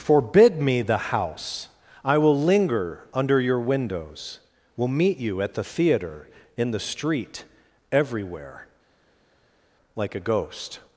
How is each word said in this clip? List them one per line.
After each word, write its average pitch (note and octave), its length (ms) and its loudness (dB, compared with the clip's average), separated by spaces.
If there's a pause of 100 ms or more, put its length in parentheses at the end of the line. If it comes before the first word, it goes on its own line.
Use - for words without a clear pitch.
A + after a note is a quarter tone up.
Forbid D#3 580 6
me C3 220 0
the A2 160 0
house, - 680 -6 (360)
I C#3 140 2
will D3+ 180 6
linger C#3 640 0 (120)
under C3+ 260 2
your B2 200 2
windows, G#2+ 800 -4 (360)
will A#2+ 120 0
meet D#3 320 0
you G2+ 240 -2
at G#2 100 -4
the G#2+ 100 -4
theatre, F2+ 640 0 (300)
in A#2+ 140 -2
the G#2+ 80 -4
street, - 640 -6 (480)
everywhere, G2+ 760 -4 (1300)
like G#2 220 -4
a G2 40 -4
ghost. G2 600 -4 (160)